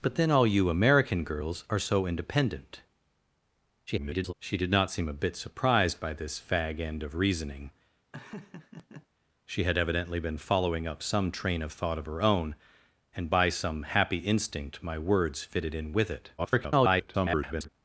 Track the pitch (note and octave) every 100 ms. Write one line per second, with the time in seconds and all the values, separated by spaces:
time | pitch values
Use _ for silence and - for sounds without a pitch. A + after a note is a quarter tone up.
0 | C3 C#3 D#3+ C#3+ A#2 G2+ F#2 E2 A#2 C#3+
1 | - F2+ D#2+ D2 D2+ - - G#2 - G2+
2 | F#2 E2 - D3 B2 C#2+ - - _ _
3 | _ _ _ _ _ _ _ _ - G#2
4 | C#2+ E2 F#2 - - G2 F2+ G2 F#2 -
5 | D#2+ D2 F2+ - - - C3 A#2 F2+ -
6 | E2 D#2 D2+ - - F2 D#2+ D#2+ D#2+ D#2
7 | D2 E2 G2 E2+ D2+ C#2 C#2 _ _ _
8 | _ - - - - E3+ _ - _ -
9 | _ _ _ _ - - F2+ F2 E2+ E2+
10 | F2 F2 D#2+ D#2 - G2 F2+ E2 E2 D2+
11 | - G#2+ F#2 - G2 E2+ D#2 - E2+ D#2+
12 | D2+ D#2+ G#2+ G2 D#2 D2+ _ _ _ _
13 | _ - E2 F2+ F2+ - E2+ D#2 C#2+ G#2
14 | F#2+ F2 F#2 G#2+ - D#2+ D2 - E2+ D#2+
15 | E2 G2+ E2 D#2 - F#2 D#2+ D#2+ D#2 F2+
16 | A2 D2 - - F2 B2 - C#3+ F#2 F#2
17 | - G2+ F#2 E2+ C#2 D#2+ - _